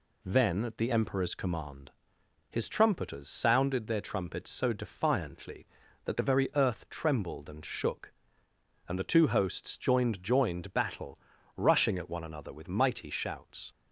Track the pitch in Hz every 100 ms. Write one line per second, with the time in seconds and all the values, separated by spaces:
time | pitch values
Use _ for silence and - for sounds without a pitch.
0 | _ _ 92 110 107 85 117 - 117 117
1 | 110 98 90 - 92 82 73 69 65 _
2 | _ _ _ _ _ 113 - - 220 190
3 | 90 71 69 - 117 123 139 131 110 110
4 | - 101 90 85 - - 123 107 104 -
5 | 156 117 76 80 - 73 - _ - _
6 | - 113 113 135 135 147 131 113 - -
7 | 156 131 87 73 73 76 - - 90 80
8 | - _ _ _ _ _ _ _ - 92
9 | 95 165 151 107 98 - - - - 127
10 | 123 98 90 127 113 87 87 123 107 -
11 | 71 64 _ _ _ - 113 160 - 92
12 | 82 85 82 78 73 71 82 98 131 -
13 | 76 - 98 76 - - - _ _